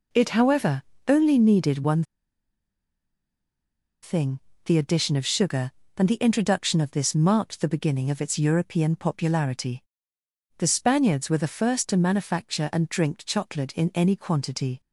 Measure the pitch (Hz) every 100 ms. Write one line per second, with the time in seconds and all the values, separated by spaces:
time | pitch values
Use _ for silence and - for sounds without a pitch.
0 | _ 240 240 214 254 285 180 135 - -
1 | - 294 311 277 220 202 151 139 139 156
2 | 160 _ _ _ _ _ _ _ _ _
3 | _ _ _ _ _ _ _ _ _ _
4 | - 175 135 135 - - - 165 143 165
5 | - 139 131 - 143 135 131 _ - -
6 | 190 226 240 226 196 190 - 165 147 147
7 | 135 156 170 220 - - 160 156 160 135
8 | 131 143 147 - 151 165 175 175 156 165
9 | 165 - 165 165 139 127 127 123 _ _
10 | _ _ _ _ _ - 170 - 247 277
11 | 254 139 - 160 160 - 226 254 - 190
12 | 180 196 - 170 - - 151 - 160 -
13 | 151 - - 208 - 147 131 - 165 -
14 | 180 196 - 156 131 135 131 127 _